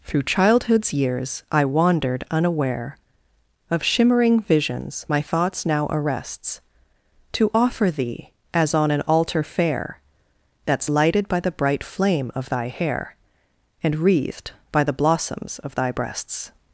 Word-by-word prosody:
Through 145 Hz, -2 st, -1 dB
childhood's 220 Hz, -, +3 dB
years 130 Hz, -2 st, -2 dB
I 150 Hz, -2 st, +4 dB
wandered 145 Hz, -3 st, +1 dB
unaware 150 Hz, -8 st, -1 dB, 0.7 s
Of 170 Hz, -2 st, -1 dB
shimmering 235 Hz, -1 st, +5 dB
visions 145 Hz, -, -1 dB
my 145 Hz, -1 st, +1 dB
thoughts 170 Hz, +4 st, -1 dB
now 150 Hz, -2 st, +1 dB
arrests 150 Hz, -5 st, -4 dB, 0.7 s
To 215 Hz, -2 st, +2 dB
offer 225 Hz, -4 st, +2 dB
thee, 130 Hz, -7 st, -6 dB, 0.2 s
as 160 Hz, -2 st, +2 dB
on 150 Hz, -1 st, +3 dB
an 145 Hz, -, +1 dB
altar 160 Hz, 0 st, +2 dB
fair 160 Hz, 0 st, -2 dB, 0.7 s
That's -, -, 0 dB
lighted 160 Hz, +7 st, +3 dB
by 180 Hz, -2 st, 0 dB
the 185 Hz, 0 st, -2 dB
bright 140 Hz, -2 st, -1 dB
flame 175 Hz, -11 st, -1 dB
of 130 Hz, 0 st, -6 dB
thy 125 Hz, -3 st, -2 dB
hair 125 Hz, -, -4 dB, 0.7 s
And 155 Hz, -2 st, +1 dB
wreathed 165 Hz, -3 st, +1 dB, 0.2 s
by 150 Hz, -1 st, +4 dB
the 145 Hz, -, 0 dB
blossoms 165 Hz, +9 st, -1 dB
of 140 Hz, -2 st, -10 dB
thy 130 Hz, -1 st, -1 dB
breasts. -, -, -6 dB
155 Hz, 135 wpm, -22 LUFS, 140-180 Hz, 0.7 s, shimmering